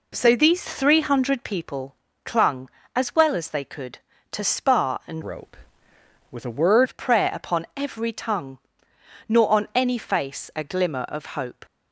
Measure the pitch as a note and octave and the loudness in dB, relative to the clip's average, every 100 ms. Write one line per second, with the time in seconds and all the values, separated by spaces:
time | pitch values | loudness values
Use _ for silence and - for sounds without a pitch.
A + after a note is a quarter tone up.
0 | _ - A#3+ A#3+ D#4 F4 - - C4+ D#4 | _ 2 4 6 4 2 -4 0 4 4
1 | C#4+ C#4 B3+ C4+ - F#3 - C#3 C3+ _ | 2 0 2 -2 -2 -6 -6 -8 -10 _
2 | _ _ - A3+ F3+ C3 C3 _ _ B3 | _ _ -2 2 2 0 -12 _ _ -4
3 | C4 D#4+ D#4 G#3 - D3 C#3 - B2+ - | 0 4 4 2 -4 -6 -6 -10 -10 -12
4 | _ _ _ - - - - A#3+ C3+ B2 | _ _ _ -6 -4 -2 2 4 2 -2
5 | - D#3+ G2 E2 - - - _ _ _ | -6 -8 -8 -10 -12 -20 -20 _ _ _
6 | _ _ _ A#2+ B2 A#2 E3+ A3 B3+ - | _ _ _ -10 -8 0 4 4 2 -2
7 | - A3+ C#3+ E3 - E3+ - - C#4 - | 0 2 2 -4 -2 -4 -4 -8 -8 -4
8 | A#3 A3+ - G3 C3+ C3 _ _ _ _ | -6 -6 -4 -4 -6 -14 _ _ _ _
9 | _ - - A3+ A3 G#3 - B3+ B3+ B3 | _ -20 2 4 6 2 2 0 0 -2
10 | - F#3 C#3 - - - D3 F#3 F3 C#3 | -2 -2 -2 -10 -10 -10 -6 -2 0 -2
11 | - D3+ - - B2+ - - _ _ | -6 -8 -6 -6 -6 -10 -20 _ _